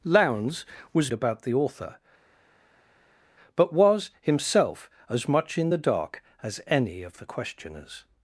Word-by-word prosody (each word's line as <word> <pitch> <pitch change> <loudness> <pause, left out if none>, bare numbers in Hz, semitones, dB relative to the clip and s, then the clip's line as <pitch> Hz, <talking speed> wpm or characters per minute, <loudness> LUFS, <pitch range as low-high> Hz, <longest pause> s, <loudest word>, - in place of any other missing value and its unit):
Lowndes 165 - +3 0.3
was 155 -5 +2
about 115 -1 -2
the 120 - -3
author, 140 +1 -2 1.6
but 170 -1 +4
was 205 +2 +5
himself 145 -2 +1 0.2
as 120 +3 -3
much 155 +3 +1
in 165 +1 +1
the 175 - +2
dark 155 - -2 0.2
as 110 -2 -7
any 115 - 0
of 90 - -16
the - - -17
questioners. 75 -2 -11
145 Hz, 130 wpm, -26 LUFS, 115-165 Hz, 1.6 s, was